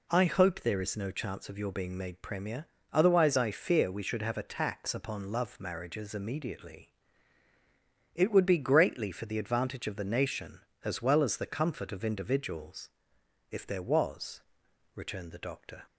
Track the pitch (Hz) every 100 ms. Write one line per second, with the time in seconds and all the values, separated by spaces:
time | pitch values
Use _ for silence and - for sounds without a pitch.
0 | _ 175 180 - 190 185 117 98 92 110
1 | 98 - 104 95 - 101 101 95 90 92
2 | 92 87 - 98 101 120 - _ _ 151
3 | 175 175 156 131 113 - - 170 95 98
4 | 98 117 107 110 - - 147 - - 98
5 | - 104 98 113 120 - 92 85 87 107
6 | 104 104 101 147 135 82 85 - - _
7 | _ _ _ _ _ _ _ _ _ _
8 | _ - 202 202 180 175 131 143 196 -
9 | 104 - 107 110 104 120 131 123 - 101
10 | 98 120 135 - 85 82 _ _ - -
11 | 120 151 131 - - - 165 - 98 95
12 | 110 107 92 139 - 82 76 - - _
13 | _ _ _ _ _ 107 - 98 95 156
14 | 85 71 - - _ _ _ _ _ -
15 | 90 95 85 85 90 82 - 85 -